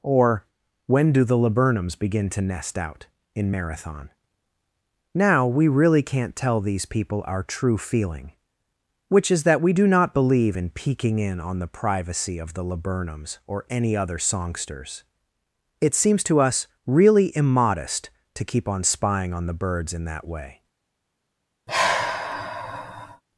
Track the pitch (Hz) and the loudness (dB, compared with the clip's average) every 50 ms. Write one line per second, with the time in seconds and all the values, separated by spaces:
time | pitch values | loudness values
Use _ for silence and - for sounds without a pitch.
0 | - 143 135 127 123 120 113 101 _ _ _ _ _ _ _ _ _ - 123 139 | -2 2 4 4 6 4 4 0 _ _ _ _ _ _ _ _ _ 2 4 4
1 | 151 160 139 131 127 110 127 120 120 117 104 123 131 131 120 101 90 90 - _ | 4 4 4 4 4 4 4 4 4 2 4 4 2 2 2 0 -2 -4 -4 _
2 | 104 98 98 107 101 95 - 104 98 95 92 78 - - - 95 85 78 - - | -4 -2 0 -2 -2 -2 -2 -2 -2 -2 -4 -6 -8 -8 -6 -6 -6 -6 -10 -14
3 | - _ _ _ _ _ _ 107 101 98 98 95 87 80 80 80 - 82 78 73 | -20 _ _ _ _ _ _ -4 -2 -2 -2 -2 -4 -6 -8 -8 -10 -12 -12 -12
4 | 69 76 _ _ _ _ _ _ _ _ _ _ _ _ _ _ _ _ _ _ | -14 -18 _ _ _ _ _ _ _ _ _ _ _ _ _ _ _ _ _ _
5 | _ _ _ 170 202 202 175 135 127 123 120 147 160 156 131 139 156 170 160 151 | _ _ _ 2 4 4 4 4 4 2 4 4 4 4 6 6 6 6 6 4
6 | 139 - - 131 120 - - - - 131 117 110 95 101 101 92 - - - 113 | 2 0 -2 -2 -2 -4 -6 -4 0 0 0 0 0 -2 -2 -4 -6 -4 -4 -4
7 | 101 - 104 104 - - 95 95 92 - - - - 123 113 98 - - - 117 | -4 -2 -4 -6 -4 -4 -6 -6 -6 -8 -6 -2 0 0 0 0 -2 -2 -2 -2
8 | 104 90 78 71 65 71 _ _ _ _ _ _ _ _ _ _ _ _ _ _ | -2 -2 -6 -10 -12 -16 _ _ _ _ _ _ _ _ _ _ _ _ _ _
9 | _ _ 190 202 190 - 190 165 147 170 156 135 165 180 185 180 208 196 190 180 | _ _ 2 2 4 4 0 2 4 2 2 4 4 2 4 4 4 4 6 4
10 | 175 - _ 139 131 131 135 127 117 107 90 92 87 85 _ - - 143 127 - | 4 2 _ 2 2 4 4 4 4 2 0 -2 -6 -6 _ -6 -4 -4 -4 -2
11 | - 113 110 110 104 98 92 90 80 87 92 90 90 82 - - - 107 98 95 | -2 -2 0 0 -2 -2 -4 -6 -6 -6 -4 -6 -6 -8 -8 -4 -2 -2 -2 -2
12 | 87 87 85 - - - 90 82 82 80 80 92 90 90 90 85 82 95 92 92 | -4 -6 -6 -6 -6 -6 -8 -8 -8 -8 -8 -6 -6 -6 -6 -6 -4 -4 -4 -4
13 | 90 82 78 76 76 - - _ _ - 98 101 - _ 123 123 120 113 107 104 | -4 -6 -8 -12 -14 -14 -16 _ _ -10 -10 -10 -8 _ -4 -2 0 0 0 0
14 | 95 87 85 82 - - - 95 87 85 82 - - - 76 67 67 - - - | -2 -4 -4 -4 -4 -4 -4 -4 -4 -6 -6 -8 -10 -10 -12 -14 -14 -16 -18 -18
15 | _ _ _ _ _ _ _ _ _ _ _ _ _ _ _ _ 160 147 - - | _ _ _ _ _ _ _ _ _ _ _ _ _ _ _ _ -2 -2 0 2
16 | - 208 208 196 - - 160 147 135 131 120 - - _ _ _ _ - 131 160 | 2 2 2 2 2 2 4 4 4 2 0 -2 -6 _ _ _ _ 0 4 6
17 | 196 214 220 202 196 - - 151 143 139 127 127 120 110 98 85 65 - - - | 6 8 6 6 2 2 0 0 2 2 4 4 2 2 0 -2 -4 -8 -8 -10
18 | - - _ _ _ _ _ - 107 - - 120 - 104 101 92 90 - - - | -10 -14 _ _ _ _ _ -10 -8 -2 -2 -2 -2 -2 -4 -2 -2 -2 -2 0
19 | - 101 101 98 92 90 90 85 87 87 85 82 98 92 90 85 82 82 87 82 | 0 0 0 0 -2 -4 -4 -4 -4 -6 -4 -4 -4 -2 -2 -2 -4 -6 -8 -8
20 | 82 82 80 76 - 82 82 78 69 67 - _ _ _ _ _ _ _ _ _ | -8 -8 -8 -10 -10 -10 -12 -12 -12 -14 -18 _ _ _ _ _ _ _ _ _
21 | _ _ _ _ _ _ _ _ _ _ _ _ _ - - - - - - - | _ _ _ _ _ _ _ _ _ _ _ _ _ -4 -2 0 0 0 0 -2
22 | - - - - - - - - - - - - - - - - - - - - | -4 -6 -8 -8 -10 -10 -10 -10 -10 -12 -12 -12 -12 -12 -14 -14 -14 -16 -18 -18
23 | - - - _ _ _ _ | -20 -20 -20 _ _ _ _